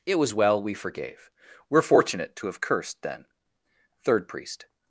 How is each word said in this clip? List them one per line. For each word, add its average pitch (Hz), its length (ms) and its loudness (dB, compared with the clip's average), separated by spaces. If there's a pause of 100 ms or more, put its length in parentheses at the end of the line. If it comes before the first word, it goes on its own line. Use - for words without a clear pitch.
It 190 100 -2
was 139 180 2
well 104 280 4
we 104 120 -6
forgave. - 560 -12 (400)
We're 151 120 4
fortunate 139 560 2
to 107 100 -8
have 90 140 -8
cursed - 400 -4
then." 69 240 -10 (800)
Third 110 240 0
Priest. - 380 -14 (240)